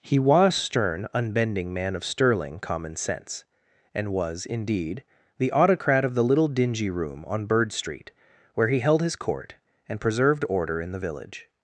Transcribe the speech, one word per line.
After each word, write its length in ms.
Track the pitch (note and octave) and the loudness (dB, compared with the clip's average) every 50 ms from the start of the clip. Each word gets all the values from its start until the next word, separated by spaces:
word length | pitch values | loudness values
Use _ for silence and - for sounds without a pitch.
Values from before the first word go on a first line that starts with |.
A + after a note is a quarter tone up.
He 160 | _ - C#3+ | _ 2 2
was 380 | C3+ C3 C3+ D3 E3+ F#3+ F#3+ F#3 | 4 6 6 6 8 6 4 2
stern, 520 | - - - - C3 G#2+ F#2 E2 F2 G2+ - - | 0 -6 -2 0 0 0 0 -2 -4 -8 -4 -4
unbending 600 | A#2+ A#2+ A2 G#2 A2+ A2+ A2+ G#2 F#2+ F2 F2 F2+ | -2 -2 0 0 0 0 0 0 -2 -4 -4 -4
man 220 | F2+ F#2 F#2+ F#2+ | -4 -4 -2 -4
of 80 | F2 - | -4 -6
sterling, 560 | - - - C3+ B2+ A#2 F#2+ D2+ C#2 D2+ - | -8 -2 2 4 4 4 2 -2 -6 -8 -12
common 360 | - - F2 E2 E2 D#2+ D#2+ | -6 -6 -4 -4 -4 -8 -8
sense, 480 | - - - E2+ - - - - - _ _ _ _ _ _ _ _ _ _ _ | -6 -6 -6 -6 -6 -8 -14 -16 -16 _ _ _ _ _ _ _ _ _ _ _
and 180 | G#2 G#2 G#2 | -6 -4 -2
was, 340 | F#2+ F#2+ F2 E2 E2 F2+ - | -2 -2 -2 -4 -6 -8 -8
indeed, 580 | - A#2+ A2+ G#2+ G#2 A2 F#2+ E2 D#2 F#2+ C3+ _ _ _ _ _ _ _ | -6 -6 -6 -2 -2 -2 -2 -2 -4 -6 -8 _ _ _ _ _ _ _
the 140 | _ C3 B2+ | _ -2 0
autocrat 520 | - C#3 E3+ F#3 F#3+ - - D3+ C3+ C3 C3+ | 4 4 4 4 4 2 2 2 2 2 2
of 120 | B2+ B2 | 0 2
the 80 | B2 A#2 | 2 2
little 240 | A#2+ C#3 D3+ D#3+ | 4 4 4 4
dingy 420 | D3+ C3+ B2 B2 B2 A#2 A2 G#2+ G2 | 2 2 0 0 0 0 -2 -2 -2
room 340 | F2 F2 E2 D2 C#2 D2 D#2+ | -2 -2 -4 -4 -6 -10 -6
on 180 | C#2+ G2 A2 G#2+ | -6 -4 -4 0
Bird 260 | G2+ A2 A2+ A#2 G#2+ | 2 2 2 2 2
street, 400 | - - - E2 D2 B1 - - _ _ _ _ _ _ _ _ _ | -2 -6 -6 -6 -10 -10 -14 -20 _ _ _ _ _ _ _ _ _
where 120 | - A2+ A2 | 0 2 2
he 100 | C3+ B2+ | 2 2
held 220 | A2+ D3+ D#3 D#3 | 4 2 2 2
his 140 | E3+ E3+ - | 2 -2 -4
court 400 | - - - D2+ C2+ - - - _ _ _ _ _ _ | -4 -4 -4 -4 -4 -8 -14 -20 _ _ _ _ _ _
and 140 | - A2+ A2 | -10 -10 -2
preserved 420 | - A2+ A2 A#2+ C3 C#3+ D3+ D3 D3 - | -2 0 2 4 4 4 4 2 -2 -2
order 320 | F#2+ F#2 E2+ D#2+ E2 E2 | 0 -2 -2 -2 -4 -4
in 100 | E2 F2+ | -4 -6
the 80 | F#2 | -6
village. 520 | F#2+ F#2 E2+ D2+ C#2 - - - - - _ _ _ | -6 -6 -6 -6 -8 -12 -14 -16 -18 -20 _ _ _